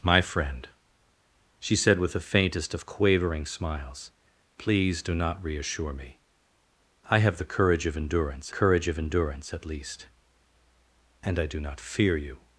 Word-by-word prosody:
"My 90 0 +8
friend," 75 -8 -4 0.9
she - - +1
said - - +6
with 90 -1 -1
the - - -1
faintest 95 -4 +1
of - - -7
quavering 90 -6 +2
smiles, 70 -5 -7 0.5
"Please 95 -5 +1
do 90 - -3
not 85 +2 -2
reassure 75 -1 -4
me. 70 0 -15 0.9
I 110 - +6
have 105 -1 +4
the - - -5
courage 90 -3 +3
of 80 -3 -2
endurance 75 -3 -3
courage 90 -3 +3
of 85 -2 -1
endurance, 80 -3 -2
at - - -10
least. 75 -3 -10 1.1
And 90 -3 -1
I 80 - 0
do 75 0 -7
not 75 0 -9
fear 95 -6 +2
you." 75 -3 -8
85 Hz, 155 wpm, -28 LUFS, 75-90 Hz, 1.1 s, My